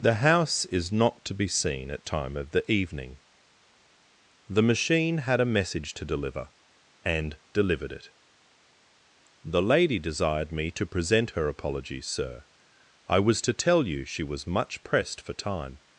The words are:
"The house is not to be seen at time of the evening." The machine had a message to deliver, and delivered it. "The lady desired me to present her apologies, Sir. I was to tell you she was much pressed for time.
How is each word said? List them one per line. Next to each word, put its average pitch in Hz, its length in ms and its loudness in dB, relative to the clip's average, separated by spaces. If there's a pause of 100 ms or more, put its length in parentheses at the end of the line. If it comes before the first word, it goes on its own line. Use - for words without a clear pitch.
"The 117 140 6
house 156 500 4
is 87 260 -2
not 113 340 2
to 98 100 -6
be 98 120 0
seen 67 440 -2
at - 160 -8
time 71 360 -4
of 71 140 -6
the 110 200 2
evening." 73 480 -2 (1300)
The 98 140 4
machine 160 540 2
had 123 240 0
a 123 40 4
message 95 500 0
to - 100 -8
deliver, 69 460 -4 (520)
and 80 360 -2 (140)
delivered 85 380 0
it. - 200 -14 (1300)
"The 87 180 2
lady 135 380 2
desired 78 540 -2
me 80 180 -2
to - 160 -4
present 110 440 2
her 78 180 0
apologies, 69 580 -6
Sir. 64 380 -6 (640)
I 92 100 4
was 107 220 4
to 123 120 0
tell 170 320 2
you 71 200 -4
she - 180 -6
was 73 240 -6
much 92 380 -2
pressed - 360 -2
for - 120 -12
time. 73 480 -8 (180)